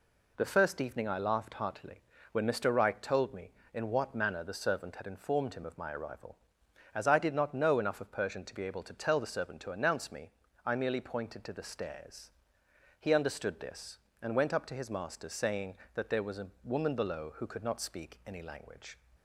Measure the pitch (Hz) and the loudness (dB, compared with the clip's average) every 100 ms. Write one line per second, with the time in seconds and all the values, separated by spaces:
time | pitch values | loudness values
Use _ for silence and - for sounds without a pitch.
0 | _ _ _ - - 196 190 - 127 120 | _ _ _ -2 4 6 6 4 -2 0
1 | 107 95 101 110 - - 104 - - - | 0 2 4 2 0 -4 -4 -4 -14 -16
2 | _ - - 113 107 113 139 120 107 98 | _ -20 -2 2 2 4 4 6 6 4
3 | - 135 123 98 87 _ - 113 113 120 | 2 2 2 -4 -14 _ -10 -4 0 0
4 | 139 117 107 87 85 95 - 95 90 - | 0 0 0 0 -6 -2 0 0 -2 -10
5 | 98 92 - 143 135 - 82 - 82 73 | -10 -8 0 0 0 -6 -10 -8 -6 -6
6 | 76 65 - - _ _ _ - - 107 | -8 -10 -14 -18 _ _ _ -20 -10 -2
7 | 123 151 156 143 147 131 156 131 101 - | 4 6 4 2 0 4 4 6 4 -2
8 | 95 - 98 95 90 - 95 92 - 95 | -8 -2 -2 -2 -10 -6 -4 -6 -10 -4
9 | - 156 110 - 87 85 - 92 151 151 | 2 2 2 -4 -4 -6 -8 0 0 0
10 | - 73 78 _ _ _ 120 120 131 127 | -4 -10 -12 _ _ _ -2 0 2 -2
11 | - 120 110 107 - 95 - - 85 71 | -2 -4 -4 -8 -8 -8 -10 -8 -8 -8
12 | - - - _ _ _ _ _ - _ | -14 -18 -20 _ _ _ _ _ -20 _
13 | 156 151 139 - 107 80 67 - - - | 4 6 4 0 -4 -2 -10 -10 -14 -16
14 | _ _ 113 117 147 160 - 131 117 98 | _ _ 0 2 2 0 -2 -8 -4 -4
15 | 82 - 80 - 110 101 95 92 - - | -6 -8 -10 0 0 0 -4 -10 -8 -6
16 | 107 113 101 98 95 - 123 127 156 123 | 0 0 0 -6 -8 -10 -2 0 2 2
17 | 101 80 78 - 113 104 113 110 - 92 | 0 0 -6 -6 -6 -4 -4 -4 -6 -8
18 | 78 - - 92 82 71 - 50 - - | -12 -14 -12 -10 -10 -12 -14 -16 -18 -18
19 | _ _ | _ _